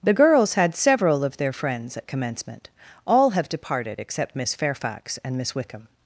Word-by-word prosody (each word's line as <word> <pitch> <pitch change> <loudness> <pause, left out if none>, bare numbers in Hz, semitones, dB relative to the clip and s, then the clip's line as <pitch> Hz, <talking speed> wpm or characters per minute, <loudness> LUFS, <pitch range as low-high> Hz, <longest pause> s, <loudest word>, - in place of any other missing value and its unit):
The 210 - +5
girls 280 - +6
had 175 -3 +3
several 180 - +4
of 140 -1 -3
their 135 -2 -2
friends 125 -3 -6
at - - -12
commencement. 120 -4 -7 0.4
All 265 +3 +5
have 175 -3 -2
departed 130 -9 -5
except - - -6
Miss 130 -2 -2
Fairfax 135 -7 -5
and 130 -1 -5
Miss 125 0 -4
Wickham. 110 -4 -9
140 Hz, 180 wpm, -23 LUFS, 125-185 Hz, 0.4 s, girls